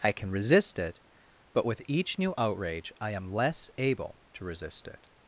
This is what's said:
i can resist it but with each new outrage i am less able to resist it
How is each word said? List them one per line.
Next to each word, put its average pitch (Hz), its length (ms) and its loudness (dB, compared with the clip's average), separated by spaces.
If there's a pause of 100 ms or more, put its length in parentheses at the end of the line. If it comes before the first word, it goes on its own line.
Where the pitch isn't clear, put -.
i 107 80 6
can 95 200 -6
resist 113 480 4
it 85 200 -4 (540)
but 110 120 2
with 113 220 -2
each 160 300 0
new 190 200 0
outrage 95 640 -2
i 107 120 -4
am 95 180 -6
less 120 480 0
able 131 400 0 (180)
to 95 100 -12
resist 80 420 -8
it - 220 -16 (200)